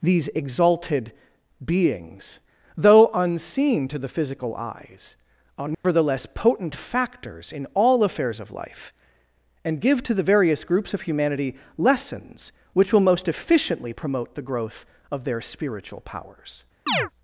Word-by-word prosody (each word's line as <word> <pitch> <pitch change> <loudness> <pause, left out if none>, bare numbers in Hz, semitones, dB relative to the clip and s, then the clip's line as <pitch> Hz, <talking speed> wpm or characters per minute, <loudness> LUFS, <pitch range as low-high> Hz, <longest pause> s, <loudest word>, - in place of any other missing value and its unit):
These 170 -3 +2
exalted 155 -3 0 0.5
Beings, 130 - -2 0.4
though 215 +2 +9
unseen 175 - 0
to 150 +1 -6
the 135 0 -7
physical 135 -6 -5
eyes, 115 -2 -12 0.4
are 140 - -5
nevertheless 160 -4 0
potent 200 - 0
factors 245 - -6
in 140 -2 -9
all 240 +3 +5
affairs 125 - -2
of 110 - -13
life, - - -14 0.7
and 160 -2 -3
give 260 +2 +2
to 235 -2 -2
the 190 - 0
various 185 -6 +4
groups 190 +3 -1
of 195 - -6
humanity 145 -6 -2 0.2
lessons 265 +10 -1 0.2
which 195 +2 +3
will 215 - +7
most 185 -1 +3
efficiently 170 - 0
promote 130 -2 -6
the 145 - -7
growth 120 -4 -7 0.3
of 140 -3 -6
their 120 -4 -3
spiritual 115 - -8
powers. - - -15
160 Hz, 130 wpm, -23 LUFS, 135-195 Hz, 0.7 s, though